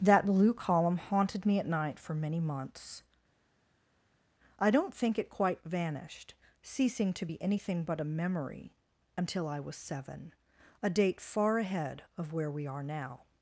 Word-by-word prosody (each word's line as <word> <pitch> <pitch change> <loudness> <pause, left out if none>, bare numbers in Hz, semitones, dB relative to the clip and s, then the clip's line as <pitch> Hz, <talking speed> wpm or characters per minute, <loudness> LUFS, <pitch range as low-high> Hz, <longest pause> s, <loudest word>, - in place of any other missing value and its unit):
That 200 +1 +9
blue 200 +3 +6
column 175 -4 +3
haunted 200 +2 +1
me 200 -1 +5
at - - -4
night 155 -3 -1
for 160 - -6
many 155 +1 -2
months; 140 - -5 1.6
I 205 +2 +6
don't 305 - +3
think 230 -2 0
it 215 - -1
quite 185 -3 +1
vanished, 165 -4 -5 0.3
ceasing 235 -7 +1
to 190 - -5
be 165 -3 -8
anything 195 -2 0
but 165 -1 -3
a - - -1
memory, 160 -1 -4 0.4
until 180 -2 -2
I 145 0 -4
was 140 - -9
seven 135 -1 -9 0.5
a 205 - +2
date 190 0 +3
far 215 +1 +2
ahead 185 -10 -3
of 165 -3 -6
where 160 -2 -2
we 145 0 -5
are 140 +1 -6
now. 140 -4 -7
175 Hz, 160 wpm, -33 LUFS, 155-200 Hz, 1.6 s, That